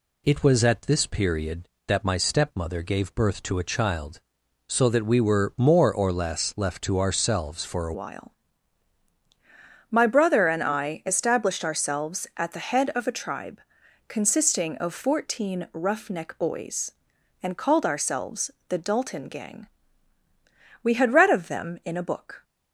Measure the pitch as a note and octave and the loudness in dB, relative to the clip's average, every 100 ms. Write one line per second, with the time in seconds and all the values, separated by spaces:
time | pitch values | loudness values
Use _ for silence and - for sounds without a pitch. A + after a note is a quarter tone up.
0 | _ _ - D3 C#3+ B2 A#2 A2+ - D3+ | _ _ 0 4 4 6 4 2 0 0
1 | - - F#2+ D#2+ D#2 E2+ - _ - G2 | 0 0 0 0 -4 -8 -12 _ -2 0
2 | G2 F#2 - - D3+ - E2 F2 E2+ G2 | 0 0 0 0 0 -2 -4 -4 -2 -2
3 | G2 - G#2+ - - F#2 F2 - A2 E2 | -2 0 0 0 -4 -4 -2 -2 0 -2
4 | D2 - _ _ _ _ _ - B2 A2+ | -6 -14 _ _ _ _ _ 2 2 2
5 | G#2+ A#2+ G#2+ G#2 G2 - B2+ F3 B2+ - | 4 4 4 4 2 2 4 6 4 4
6 | F#2+ F2+ E2+ D#2 - - G2 - - F#2+ | 0 0 -2 -4 -6 -2 -4 -4 -2 0
7 | F#2+ - - G2+ D2+ D#2 - F2+ E2 D#2+ | 0 0 0 -2 -4 -10 -8 -6 -6 -8
8 | G2 - - _ _ _ _ _ _ _ | -10 -14 -18 _ _ _ _ _ _ _
9 | _ _ _ _ _ - - - _ A3+ | _ _ _ _ _ -20 -20 -20 _ 4
10 | A#3 C4+ E4 C#4 E3+ E3 - C#3+ C#3+ D#3 | 6 6 6 4 4 2 -2 -2 -4 -6
11 | - F3+ A#3+ A#3+ G#3+ - E3 D#3 - C#3+ | -4 -2 2 2 2 -2 -4 -4 -4 -4
12 | D#3 F3+ - - E3+ E3+ - B3 C#4 B3 | -4 -8 -10 -8 -8 -8 -2 0 0 -2
13 | A#3 A#3 - C#3 F2+ - _ _ _ _ | -4 -6 -8 -8 -10 -16 _ _ _ _
14 | _ A3 G#3 D#4 D4+ - E3 - F3 - | _ -2 0 2 2 0 -4 -4 -6 -2
15 | C4 D4+ - - G3 F#3 E3+ E3 F#3 G#3+ | 0 0 -4 -6 -4 -4 -8 -4 -4 -4
16 | - F3 D#3+ - E3 - - - - _ | -6 -8 -8 -4 -4 -4 -8 -8 -8 _
17 | _ _ _ _ F#3 F3+ - D#4+ F#3+ D3 | _ _ _ _ -8 -4 2 2 2 -2
18 | - C3+ F#2 - - _ _ F3+ E3+ A3 | -4 -4 -6 -8 -10 _ _ -4 0 -2
19 | C4 E3 C3+ C#3+ F2+ - - _ _ _ | -2 -10 -10 -12 -14 -18 -20 _ _ _
20 | _ _ _ _ _ _ - - A#3 A#3 | _ _ _ _ _ _ -20 -4 0 2
21 | B3 C#4+ G4 A#3 D#3+ B2+ E3+ F3 - F3 | 6 6 6 4 0 -6 -6 -8 -6 -6
22 | E3+ - - - _ _ _ | -4 -6 -8 -20 _ _ _